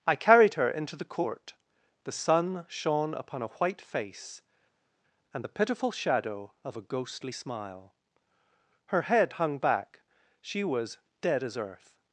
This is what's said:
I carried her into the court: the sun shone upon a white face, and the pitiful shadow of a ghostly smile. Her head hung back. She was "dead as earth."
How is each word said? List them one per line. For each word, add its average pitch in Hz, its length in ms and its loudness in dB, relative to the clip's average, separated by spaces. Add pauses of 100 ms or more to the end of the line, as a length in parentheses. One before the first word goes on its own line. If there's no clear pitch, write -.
I 156 80 4
carried 226 400 8
her 127 140 2
into 156 260 -6
the 143 100 -10
court: - 480 -6 (520)
the 135 60 -6
sun 170 560 0
shone 151 460 -2
upon - 300 -8
a 113 160 -8
white 180 240 -2
face, - 580 -8 (920)
and 120 120 -8
the - 120 -10
pitiful 226 380 -2
shadow 107 640 -2 (100)
of 127 120 -10
a 110 60 -8
ghostly 127 500 -8
smile. 101 680 -12 (920)
Her 180 140 2
head 208 320 2
hung 151 260 -2
back. 123 440 0 (420)
She 202 200 -6
was 123 360 -4 (240)
"dead 143 200 0
as 120 140 -8
earth." 101 380 -10 (180)